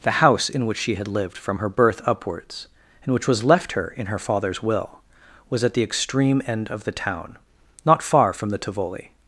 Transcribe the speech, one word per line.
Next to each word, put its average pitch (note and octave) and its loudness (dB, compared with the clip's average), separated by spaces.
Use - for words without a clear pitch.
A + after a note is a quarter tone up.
The A2+ 0
house C3 4
in C3 -2
which A2 -2
she A2+ -2
had G2+ -6
lived G2+ -4
from G2 -6
her G#2 -2
birth A2+ 4
upwards, - -4
and C3 -2
which A#2+ 0
was A2+ 0
left D#3 4
her F2+ -4
in - -8
her G2+ -4
father's G2+ -2
will, A2 -2
was A#2+ 0
at A#2+ 0
the A#2+ 2
extreme C3+ 0
end A2 -4
of A2+ -10
the G#2+ -2
town, E2+ -8
not D#3+ 4
far A#2 4
from G#2 -4
the G2+ -2
Tivoli. F#2+ -6